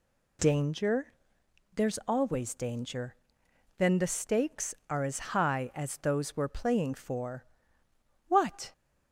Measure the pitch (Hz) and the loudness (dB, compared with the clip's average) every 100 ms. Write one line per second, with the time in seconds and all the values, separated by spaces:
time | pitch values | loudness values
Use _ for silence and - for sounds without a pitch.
0 | _ _ _ _ 151 147 143 156 208 240 | _ _ _ _ 2 4 0 -2 0 0
1 | 294 _ _ _ _ _ _ - 214 - | -4 _ _ _ _ _ _ 0 0 0
2 | - 262 269 139 120 - 123 120 - 127 | -2 0 2 0 -4 -4 -4 -4 -6 -6
3 | 123 - _ _ _ _ _ _ 180 185 | -8 -10 _ _ _ _ _ _ 4 4
4 | 175 - - 220 302 - - - - 143 | 2 -2 0 2 0 -4 -8 -8 -6 -2
5 | 139 139 - 202 160 135 127 151 143 - | -2 -4 -2 2 2 0 -4 -6 -6 -2
6 | 151 143 143 - 139 - 240 240 143 135 | 0 0 -2 -2 -4 -2 0 2 0 -4
7 | - 123 123 127 - _ _ _ _ _ | -6 -6 -4 -8 -14 _ _ _ _ _
8 | _ _ _ 381 277 - - _ _ _ | _ _ _ 2 2 -4 -16 _ _ _
9 | _ | _